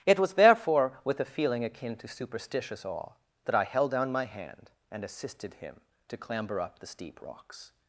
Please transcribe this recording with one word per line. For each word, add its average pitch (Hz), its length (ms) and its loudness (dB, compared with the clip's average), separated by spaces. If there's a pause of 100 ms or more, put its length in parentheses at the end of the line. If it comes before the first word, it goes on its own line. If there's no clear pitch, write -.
It 190 140 6
was, 190 140 2
therefore, 165 680 6
with 135 160 0
a 135 60 0
feeling 123 380 0
akin 117 340 -6
to 110 100 -16
superstitious - 800 -8
awe 90 280 -8 (320)
that 117 100 0
I 104 80 4
held 131 280 0
down 131 200 0
my 131 140 -2
hand 92 460 -14 (200)
and 104 120 -8
assisted - 520 -12
him - 260 -14 (260)
to 120 100 -10
clamber 107 420 -6
up 87 200 -8
the - 80 -16
steep 78 340 -16
rocks. - 500 -18 (160)